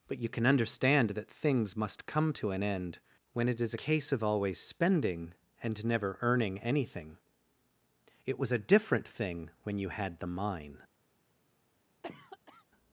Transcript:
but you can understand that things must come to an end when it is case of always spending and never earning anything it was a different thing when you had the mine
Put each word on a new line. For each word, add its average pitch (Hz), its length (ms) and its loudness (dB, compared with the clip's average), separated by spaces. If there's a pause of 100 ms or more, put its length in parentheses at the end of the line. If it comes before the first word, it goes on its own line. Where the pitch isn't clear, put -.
but 139 100 -4
you 117 120 -4
can 117 180 0
understand 131 640 4
that - 180 -6
things 123 460 0
must 107 320 -4
come 156 260 0
to 107 160 -2
an 95 140 0
end 92 340 -2 (360)
when 120 140 2
it 120 140 0
is 117 180 0
case 156 320 0
of 113 120 0
always 101 340 2
spending 104 760 0 (280)
and 107 220 -4
never 104 380 0
earning 120 380 2
anything 101 580 -4 (1040)
it 131 140 -4
was 127 140 0
a 120 60 2
different 135 480 4
thing 87 440 -4 (140)
when 101 140 -2
you 98 120 -2
had 92 300 -4
the 90 80 -6
mine 87 500 -4 (2250)